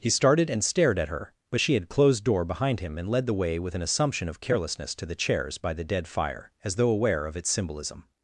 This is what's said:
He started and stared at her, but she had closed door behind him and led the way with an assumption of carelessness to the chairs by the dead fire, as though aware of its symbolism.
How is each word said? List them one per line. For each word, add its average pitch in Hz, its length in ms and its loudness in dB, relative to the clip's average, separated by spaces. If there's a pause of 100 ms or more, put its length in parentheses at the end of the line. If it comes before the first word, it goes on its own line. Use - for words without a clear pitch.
He 123 80 0
started 156 400 4
and 110 140 -2
stared 139 340 4
at 78 120 0
her, 82 220 -6 (200)
but 123 100 0
she - 140 2
had 92 160 0
closed 135 340 4
door 95 220 2
behind 107 340 -2
him 80 180 -6
and 90 120 -4
led 127 160 0
the 117 80 0
way 85 260 0
with 90 160 -4
an 90 60 -2
assumption 92 480 -2
of 78 100 -10
carelessness 82 560 -4
to - 100 -8
the 82 80 -8
chairs 76 440 -2
by 85 160 -4
the 82 100 -6
dead 85 240 -2
fire, 73 440 -6 (120)
as 92 120 -4
though 120 140 4
aware 104 360 2
of 78 100 -8
its 87 140 -4
symbolism. 78 560 -4 (180)